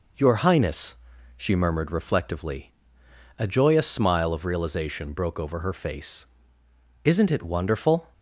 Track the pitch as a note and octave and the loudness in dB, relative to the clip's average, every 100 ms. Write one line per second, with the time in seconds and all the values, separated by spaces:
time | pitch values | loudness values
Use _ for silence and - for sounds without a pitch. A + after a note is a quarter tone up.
0 | _ - C3+ A2 E3+ E3+ F2+ - - - | _ 2 4 6 4 4 2 -2 -8 -10
1 | - - - - - F#2 F2 D#2+ D#2 E2 | -20 -20 -20 -10 0 2 2 0 -2 -6
2 | - F#2+ - - D#2+ C2+ - _ _ _ | 0 -2 0 -8 -6 -10 -12 _ _ _
3 | - - - - A2 B2+ D3 D#3 - - | -20 -20 -20 -6 -2 2 4 4 2 0
4 | G2 E2+ E2 E2 F2+ F2 E2 E2+ D#2 - | 2 2 0 -2 -4 -2 -2 -4 -6 -8
5 | D2 D2+ F2 E2 D#2 D#2+ F2+ - - C2 | -8 -4 -4 -4 -8 -6 -6 -6 -8 -8
6 | - - - _ _ _ _ _ _ _ | -6 -8 -10 _ _ _ _ _ _ _
7 | D3 E3+ G3+ D3 E2+ F2 F#2 G#2+ - E3 | 0 2 2 0 -2 -2 0 0 2 0
8 | - _ | -2 _